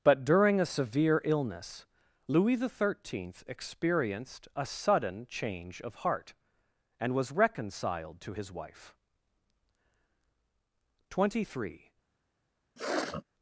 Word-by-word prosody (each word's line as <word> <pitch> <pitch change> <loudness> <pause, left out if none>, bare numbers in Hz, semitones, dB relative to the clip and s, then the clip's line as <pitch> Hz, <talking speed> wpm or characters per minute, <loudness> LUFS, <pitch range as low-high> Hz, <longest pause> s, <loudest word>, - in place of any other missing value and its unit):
But 135 -3 +7
during 200 +6 +7
a 180 - +4
severe 150 +3 +2
illness, 145 -8 -2 0.4
Louis 190 - +5
the 255 +1 -1
Thirteenth. 185 - -3
experienced 130 - -2
a - - -2
sudden 105 +7 +1
change 90 -9 -7
of - - -11
heart, - - -2 0.6
and 125 +3 -1
was 135 0 0
reconciled 100 - 0
to - - -10
his 100 -3 -8
wife. 85 - -13 2.2
Twenty 205 +2 +1
three - - -9
140 Hz, 100 wpm, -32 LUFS, -, 2.2 s, But